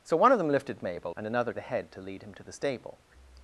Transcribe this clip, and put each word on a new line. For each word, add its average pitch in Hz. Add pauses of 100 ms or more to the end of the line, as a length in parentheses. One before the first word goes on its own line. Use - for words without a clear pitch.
So 165
one 220
of 247
them 165
lifted 131
Mabel 87
and 107
another 117
the 101
head 101
to 98
lead 98
him 104
to -
the 95
stable. - (440)